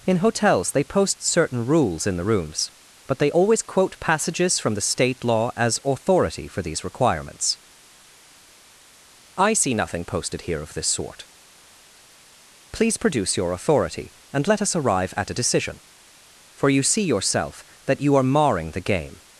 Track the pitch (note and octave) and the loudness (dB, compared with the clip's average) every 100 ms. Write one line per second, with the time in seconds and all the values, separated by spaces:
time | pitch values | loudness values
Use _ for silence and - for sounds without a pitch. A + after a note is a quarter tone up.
0 | - F#3 A3 - G#3 B2+ F2 C3+ C#3+ G3 | 2 2 2 4 2 4 2 -2 0 0
1 | G3 - - F3 D#3 B2 A#2 D#3+ A#2 D#2+ | 0 -2 0 2 2 0 2 4 4 0
2 | G#2 F2+ F#2 G#2+ D#2 - - - - - | -2 -2 0 0 0 -4 -6 -8 -20 -20
3 | - - D3 E3+ G3 A3+ - - F#3 - | -8 -2 2 2 4 2 2 0 0 -2
4 | - D#3 - E3+ F3+ - B2+ G#2 - - | -2 -2 -2 -2 0 0 -2 -2 -4 0
5 | B2+ B2+ A#2+ A2+ A#2+ - A#2+ - C#3 C3 | 0 0 0 0 0 0 0 0 -2 -2
6 | - F#3 F#2+ - D2+ - E2 D#2 - - | 2 2 2 -2 -8 -6 -6 -6 -8 0
7 | A#2+ E2 C#2 - - - - - - - | 0 0 -6 -6 -4 -4 -12 -20 -20 -20
8 | - - - - - - - - - - | -20 -20 -20 -20 -20 -20 -20 -20 -20 -20
9 | - - - - G3+ A3 C#3 A2 E2+ E2+ | -20 -20 -16 0 2 2 2 0 -2 -4
10 | E2+ E2+ - E2 - D#2 D2+ - - - | -4 -6 -4 -8 -6 -6 -6 -6 -4 -4
11 | B1+ - - - - - - - - - | -6 -12 -20 -20 -20 -20 -20 -20 -20 -20
12 | - - - - - - - - A3+ - | -20 -20 -20 -20 -20 -20 -18 -2 0 2
13 | A3+ C3+ F#2 - F2 F2+ - C#3 E2+ - | 0 0 -2 -2 -2 -2 2 2 2 -4
14 | - - - C#3 D3 G#3+ G3+ F3 B2 F#2 | -14 -18 -6 -4 0 0 0 0 0 0
15 | F#2 - G2 F#2 A#2+ D#3+ - - - - | 0 -4 -4 -4 0 -2 -2 -12 -20 -20
16 | - - - - - - C#3 C3+ C3 - | -20 -20 -20 -20 -20 -2 2 2 2 0
17 | F#3+ G2+ - A#2+ D2 - - - - C3+ | 0 0 0 -2 -4 -10 -20 -12 -4 0
18 | C#3+ C#3 C3 C#3+ C#3+ F#2+ D#2+ F#2 F2+ F#2 | 2 4 4 4 2 0 -4 -6 -2 -2
19 | C#2+ - - | -4 -16 -20